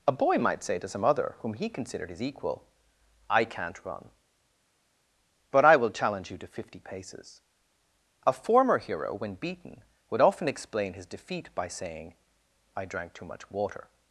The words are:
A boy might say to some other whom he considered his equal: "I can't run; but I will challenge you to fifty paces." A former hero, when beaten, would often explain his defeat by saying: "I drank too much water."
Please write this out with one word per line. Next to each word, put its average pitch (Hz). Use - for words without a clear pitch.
A 143
boy 285
might 95
say 92
to 98
some 98
other -
whom 113
he 170
considered 92
his 90
equal: 123
"I 113
can't 87
run; -
but 139
I 156
will 117
challenge 101
you 92
to 98
fifty -
paces." -
A 131
former 233
hero, 80
when 101
beaten, -
would 113
often 170
explain 101
his 92
defeat -
by 90
saying: 82
"I 98
drank 90
too -
much -
water." 98